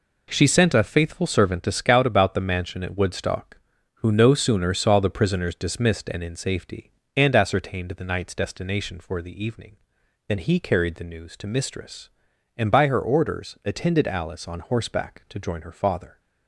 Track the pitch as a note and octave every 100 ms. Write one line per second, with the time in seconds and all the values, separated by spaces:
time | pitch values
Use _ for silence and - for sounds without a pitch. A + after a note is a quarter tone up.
0 | _ _ _ - C#3+ - F3 A#2 G#2 D#3
1 | D#3 - F3 - G2 F2+ - - - B2
2 | C3 G2+ F#2+ F#2+ F#2+ F2+ F2 F#2 F#2 F#2+
3 | G2 - - - - - _ _ _ _
4 | A2 G#2 A#2+ C#3+ - G#2 F2+ F#2 - G2+
5 | G2 - G2+ F#2 F2 - F2 - A#2 G2+
6 | - F2+ E2+ E2 - F#2 - G#2+ _ _
7 | _ - C#3+ A#2+ G2 G2 - F#2 F2+ F2+
8 | F#2 F2+ F2+ - F2 - F#2 G2+ - F2
9 | - F2+ F2 F2 A2 - G#2+ _ _ _
10 | _ _ - G2+ A2 F3+ - G2 F2 E2
11 | E2+ E2 E2+ - G2+ B2 - - - -
12 | - _ _ _ _ - A2 B2+ D3 A#2+
13 | A2 D3 D3 F2 - - G#2 - F3 D#3+
14 | - F#2 D#2+ D#2 - E2+ - A#2+ - -
15 | - - _ G2+ F#2+ E2+ E2 - G2+ F2
16 | - _ _ _